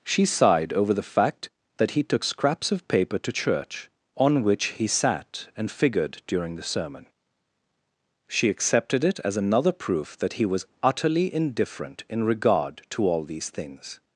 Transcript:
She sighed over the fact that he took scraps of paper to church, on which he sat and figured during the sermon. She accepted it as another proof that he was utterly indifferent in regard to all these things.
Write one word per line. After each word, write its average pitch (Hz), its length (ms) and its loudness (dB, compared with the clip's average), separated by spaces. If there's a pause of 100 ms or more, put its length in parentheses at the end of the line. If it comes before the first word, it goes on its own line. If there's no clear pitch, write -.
She - 220 2
sighed 82 480 4
over 101 200 2
the 101 100 0
fact - 460 0 (280)
that 110 140 2
he 147 120 -2
took - 220 -2
scraps - 480 -2
of 185 160 -4
paper 95 300 0
to - 140 -4
church, - 600 -4 (260)
on 139 280 2
which 101 240 2 (100)
he 110 100 -2
sat - 680 -2
and 110 160 -4
figured 95 560 0
during 87 280 -2
the 85 80 -10
sermon. 73 440 -6 (1200)
She - 220 0
accepted 127 560 0
it 190 180 0
as 98 140 -2
another 110 340 2
proof 82 480 -4
that 92 140 -2
he 113 120 0
was 95 200 -2 (180)
utterly 160 500 0
indifferent 113 760 -4
in 113 160 -2
regard 104 560 2 (100)
to 107 160 0
all 85 160 2
these 78 260 -10
things. - 520 -12 (140)